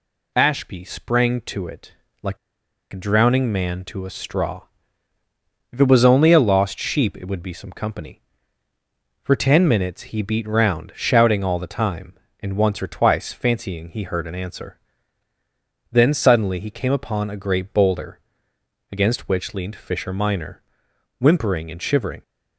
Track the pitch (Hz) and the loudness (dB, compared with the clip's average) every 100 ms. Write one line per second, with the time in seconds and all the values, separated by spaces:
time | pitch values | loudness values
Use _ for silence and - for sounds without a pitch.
0 | _ _ _ 123 143 151 - 90 90 - | _ _ _ 0 0 0 -8 -12 -12 -16
1 | - 120 120 123 - 107 85 82 - _ | -2 0 2 -2 -6 -8 -8 -10 -20 _
2 | _ _ 98 - _ _ _ _ _ 95 | _ _ -8 -8 _ _ _ _ _ -8
3 | 101 107 117 131 127 101 90 90 92 98 | 2 4 4 2 0 -2 -2 -4 -8 -8
4 | 92 - - 98 85 90 _ _ _ _ | -8 -12 -6 -4 -2 -4 _ _ _ _
5 | _ _ _ _ _ _ _ 123 135 131 | _ _ _ _ _ _ _ 0 4 6
6 | 123 131 160 170 107 95 98 - - - | 8 6 6 6 6 4 2 -4 -6 -2
7 | 110 - 95 95 87 87 92 - 107 - | -2 -4 -8 -6 -8 -10 -14 -8 -8 -6
8 | 76 - _ _ _ _ _ _ _ _ | -12 -18 _ _ _ _ _ _ _ _
9 | _ _ - 135 135 151 180 107 92 - | _ _ 0 0 4 4 4 2 0 -8
10 | - 110 101 110 107 110 110 85 82 - | -8 -6 -2 -4 0 2 2 0 -8 -8
11 | - 120 117 104 95 90 87 - 107 82 | 0 4 4 2 0 -2 -4 -4 -4 -4
12 | - _ _ _ 98 98 107 101 95 - | -12 _ _ _ -6 0 0 0 -8 0
13 | 113 80 - - 120 120 - 85 85 110 | 2 2 -4 -4 -2 -2 -4 -8 -8 -8
14 | 95 87 82 90 92 - - _ _ _ | -4 -6 -6 -8 -8 -10 -14 _ _ _
15 | _ _ _ _ _ _ _ _ _ 120 | _ _ _ _ _ _ _ _ _ 4
16 | 123 151 135 120 101 92 107 - 127 139 | 4 4 4 4 2 -4 -6 -6 -2 -2
17 | - 107 104 101 98 92 92 104 98 90 | -2 -4 -4 -6 -2 -2 0 2 2 2
18 | - - _ _ _ _ _ _ _ 98 | -8 -16 _ _ _ _ _ _ _ 0
19 | 101 120 - 92 - 98 90 107 - 107 | 0 0 -4 -4 -4 -8 -8 -12 -8 -6
20 | - 95 104 98 78 - _ _ _ _ | -4 -4 -2 -2 -6 -14 _ _ _ _
21 | _ _ 127 175 107 85 80 90 - 139 | _ _ 2 2 0 -2 -4 -10 -2 -2
22 | 101 78 _ _ _ | -2 -10 _ _ _